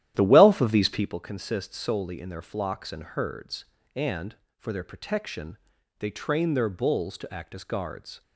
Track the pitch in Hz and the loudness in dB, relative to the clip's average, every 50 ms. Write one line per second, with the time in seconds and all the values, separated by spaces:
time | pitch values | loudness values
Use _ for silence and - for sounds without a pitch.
0 | _ _ _ - 101 95 123 156 190 214 190 - 131 107 110 107 95 - - - | _ _ _ 2 6 10 12 12 12 10 8 4 0 4 4 4 4 4 0 -2
1 | 101 - - 87 - - 104 95 - - 117 98 - - - - - - 113 101 | -4 -4 -6 -10 -8 -10 -12 -10 -6 -6 -6 -6 -6 -10 -14 -8 -4 -2 -2 -2
2 | 95 87 90 65 78 92 87 82 - - - 107 101 95 95 - - - 95 78 | -4 -6 -8 -10 -10 -8 -10 -10 -10 -8 -6 -4 -4 -4 -4 -6 -8 -12 -12 -12
3 | 80 - - 147 120 76 - - - - - - - _ _ _ _ _ _ 127 | -12 -8 -6 -6 -6 -4 -6 -10 -12 -14 -14 -14 -14 _ _ _ _ _ _ -4
4 | 147 135 98 - - 104 - _ _ _ _ _ - 123 101 95 87 - - - | -4 -2 -4 -4 -6 -10 -12 _ _ _ _ _ -8 -6 -6 -6 -8 -10 -16 -16
5 | - - 208 208 214 - - - 78 80 104 _ _ _ _ _ _ _ _ _ | -6 -4 -4 -4 -4 -6 -10 -10 -10 -12 -14 _ _ _ _ _ _ _ _ _
6 | - 104 - - - - 147 156 170 170 151 131 117 107 92 - 120 147 147 101 | -8 -8 -8 -6 -4 -2 0 0 0 0 2 0 0 -2 -2 -2 0 0 0 0
7 | 85 92 - - - - - 87 82 _ 90 95 - - 113 101 90 78 - - | -2 -6 -8 -12 -12 -10 -10 -12 -12 _ -14 -16 -8 -6 -4 -4 -4 -6 -8 -12
8 | - - - - _ _ _ | -14 -18 -20 -20 _ _ _